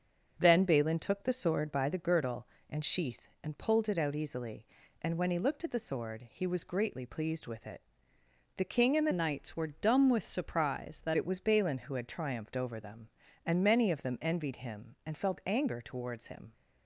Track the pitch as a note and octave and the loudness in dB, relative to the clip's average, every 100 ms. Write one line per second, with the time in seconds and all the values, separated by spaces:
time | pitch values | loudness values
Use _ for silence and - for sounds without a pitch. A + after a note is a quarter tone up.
0 | _ _ _ - E3+ E3+ F3+ D3 D3+ D#3+ | _ _ _ 4 6 6 6 4 4 0
1 | - G3+ - B3 E3+ D#3+ D3+ C#3+ C#3 F3 | 0 -2 0 2 2 2 0 0 0 -2
2 | F3 F3 C3 A#2+ - _ _ D3+ D3+ - | 2 2 2 -4 -10 _ _ -4 -2 -2
3 | D3 - - _ D#3+ D3 - A3 G#3+ F3 | -2 -6 -18 _ -10 -4 2 2 2 0
4 | D3 D3 D3+ B2+ A#2+ A2+ - - - _ | 0 0 -4 -4 -6 -8 -16 -20 -20 _
5 | E3 E3 F3+ F3 G#3+ - D#4 A#3 - B2+ | -4 0 0 2 0 -2 -4 -2 -2 -4
6 | A2+ A2 A#2+ - F#3 F3 - F#3 A3 - | -4 -8 -12 -4 0 0 -2 -2 -2 -4
7 | B2 - D#3+ D#3+ - A2+ A2 F#2 _ _ | -10 -4 -4 -4 -6 -10 -10 -14 _ _
8 | _ _ _ _ _ - F#3 - A#3+ D#4 | _ _ _ _ _ -6 -2 2 4 4
9 | D4+ F3+ E3 D3 - - D#3+ C#3+ G#3 C4 | 2 2 0 -2 -6 -6 -6 0 2 6
10 | C4+ A#3 - - - E3+ D3+ C3 - - | 6 4 0 -6 -2 0 0 -2 -8 -8
11 | - D#3+ E3 F#3 - G#3+ F#3 C3 - C3 | 0 0 0 -2 2 2 2 -4 -4 -6
12 | A#2 - D3+ A#2+ G#2+ B2+ B2+ A2+ G2+ A2+ | -6 -6 -4 -4 -4 -4 -4 -6 -10 -16
13 | A2+ _ - _ - E3+ G3+ A#3 A3 D3+ | -20 _ -20 _ -2 2 4 4 4 0
14 | C3 B2 D#3+ E3+ D3+ B2 B2 G#2+ A2+ - | -2 -2 -2 -2 -4 -6 -8 -8 -12 -12
15 | - D3+ G3 F#3 - A3 C#4+ B2 - B2+ | -10 -4 -2 -2 -2 -2 0 -4 -6 -6
16 | B2 A#2 - - A2 _ _ _ | -6 -6 -8 -10 -16 _ _ _